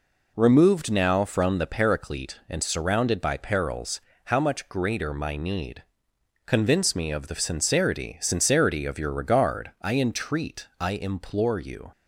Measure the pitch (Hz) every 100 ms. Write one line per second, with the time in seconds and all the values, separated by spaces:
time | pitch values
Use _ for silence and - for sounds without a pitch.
0 | _ _ _ - 117 127 180 185 - 101
1 | 92 95 101 - 90 95 80 - 110 90
2 | - 73 65 - - 82 - 87 80 104
3 | 123 101 80 67 - 101 78 62 - -
4 | _ _ - 123 151 135 - 95 92 110
5 | 78 71 76 73 85 98 67 - _ _
6 | _ _ _ _ - 113 107 170 190 90
7 | 80 76 71 80 - 80 - 160 175 76
8 | 60 - - 87 - 143 123 78 69 71
9 | 73 69 71 123 98 55 - _ 92 131
10 | 123 - - 151 139 - - _ 90 104
11 | 95 95 - 101 117 104 65 55 - _